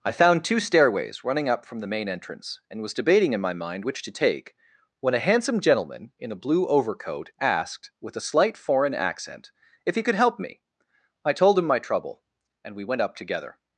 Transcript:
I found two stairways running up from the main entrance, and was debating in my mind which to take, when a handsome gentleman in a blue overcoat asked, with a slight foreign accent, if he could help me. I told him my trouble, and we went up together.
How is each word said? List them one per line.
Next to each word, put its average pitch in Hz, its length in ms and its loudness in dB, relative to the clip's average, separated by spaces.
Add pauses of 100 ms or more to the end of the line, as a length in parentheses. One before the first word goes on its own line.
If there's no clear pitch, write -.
I 113 80 -2
found 170 320 6
two 226 160 0
stairways 120 640 2
running 139 240 -2
up 120 160 0
from - 140 -14
the 104 160 -6
main 107 160 -4
entrance, - 500 -12 (120)
and 110 100 -10
was 107 120 -8
debating 165 400 4
in 101 80 -2
my 92 120 -2
mind 98 320 -8
which 131 200 -6
to 104 100 -12
take, 90 420 -2 (460)
when 127 120 0
a 120 120 -2
handsome 233 340 2
gentleman 95 640 0
in 117 100 -10
a 98 100 -10
blue 165 260 0
overcoat 98 640 0 (100)
asked, 92 500 -2 (100)
with - 140 -12
a 110 60 -8
slight 190 360 2
foreign 135 380 0
accent, - 560 -6 (340)
if 175 120 -2
he 226 60 -2
could 226 120 0
help 233 240 2
me. - 220 -10 (640)
I 147 80 2
told 190 260 4
him 175 60 0
my 131 160 0
trouble, 78 420 -6 (400)
and 101 140 -14
we 101 80 -8
went 120 160 -4
up 98 160 -2
together. 87 420 -8 (180)